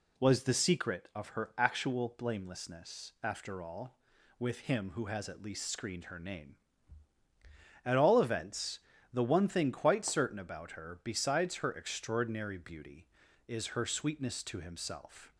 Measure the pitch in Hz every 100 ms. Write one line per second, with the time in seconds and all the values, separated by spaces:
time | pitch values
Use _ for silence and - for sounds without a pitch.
0 | _ _ 131 123 - 123 - 170 117 -
1 | - 107 - - 110 - 123 - 139 123
2 | 117 - 120 110 92 87 - 85 - -
3 | - _ 110 104 - 95 82 90 123 _
4 | _ _ _ _ 120 113 - 123 98 120
5 | 104 107 101 82 104 95 - - 107 87
6 | - 90 87 92 71 - _ _ _ -
7 | - _ _ _ - - - - 123 131
8 | 156 240 135 98 90 - - - _ -
9 | _ 123 120 165 196 190 143 - 147 202
10 | - 165 123 101 87 80 85 - 80 87
11 | - 107 - 147 180 - 135 - - -
12 | - 113 117 110 107 92 80 80 69 71
13 | - _ _ _ - 113 - - 113 -
14 | 147 151 127 - - 98 82 85 - 76
15 | - - -